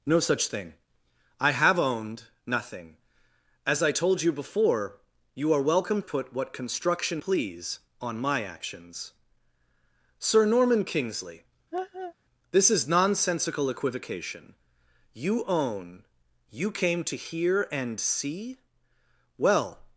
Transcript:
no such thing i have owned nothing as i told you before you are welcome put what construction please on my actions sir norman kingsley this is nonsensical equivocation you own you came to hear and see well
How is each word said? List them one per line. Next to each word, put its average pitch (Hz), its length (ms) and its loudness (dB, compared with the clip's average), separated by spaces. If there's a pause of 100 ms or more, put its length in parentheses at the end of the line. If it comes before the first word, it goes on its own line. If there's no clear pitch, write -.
no 160 140 6
such - 280 2
thing 90 260 -8 (640)
i 143 120 4
have 156 260 6
owned 113 460 -2 (220)
nothing 98 520 -6 (680)
as 147 180 2
i 151 80 4
told 170 320 0
you 165 80 4
before 135 680 0 (380)
you 151 180 0
are 143 80 2
welcome 180 400 2
put 139 340 -4
what 131 200 -4
construction 165 720 -2
please 120 640 -4 (200)
on 117 180 -6
my 131 260 0
actions 87 680 -12 (1040)
sir 220 280 6
norman 233 380 4
kingsley 104 600 -4 (1080)
this 196 200 6
is 151 160 2
nonsensical 170 840 0
equivocation 113 840 -6 (580)
you 190 320 -2
own 107 580 -2 (460)
you 170 220 -4
came 175 320 0
to 139 140 -4
hear 175 540 -2
and 123 280 -4
see 202 600 -6 (760)
well 135 460 2 (140)